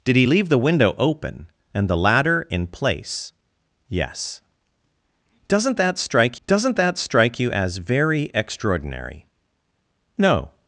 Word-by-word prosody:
'Did 130 0 +2
he 130 0 +7
leave 170 +9 +3
the 140 -4 +4
window 155 +6 +3
open, 155 - -3 0.3
and 100 -1 -1
the 90 - +1
ladder 135 - +3
in 90 -1 -3
place?' 85 - -5 0.6
'Yes.' - - -6 1.1
'Doesn't 220 +6 +1
that 185 -2 +1
strike 120 -1 +1
doesn't 215 +5 +1
that 180 -2 +1
strike 115 -1 +2
you 125 -1 -1
as 95 -3 -2
very 145 - 0
extraordinary?' 85 - -5 0.9
'No. - - +2
125 Hz, 130 wpm, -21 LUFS, 100-165 Hz, 1.1 s, he